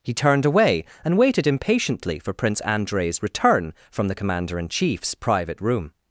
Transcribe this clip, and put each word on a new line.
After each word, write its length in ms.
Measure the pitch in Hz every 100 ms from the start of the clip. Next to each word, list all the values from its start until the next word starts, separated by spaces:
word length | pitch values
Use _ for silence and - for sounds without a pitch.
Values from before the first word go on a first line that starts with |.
He 100 | -
turned 320 | 120 143 139
away 380 | 143 170 208 85 - -
and 120 | 160 185
waited 280 | 262 214
impatiently 720 | 151 139 - 240 - 113 87 76
for 140 | -
Prince 260 | - 113 104
Andrei's 600 | 95 107 98 101 85 85
return 520 | 104 - 247 147 80 - _
from 160 | - 101
the 80 |
commander 420 | 92 101 87 87 87
in 100 | 85
chief's 460 | - 180 92 -
private 460 | - - 98 82 80
room. 300 | 101 120 76 _ _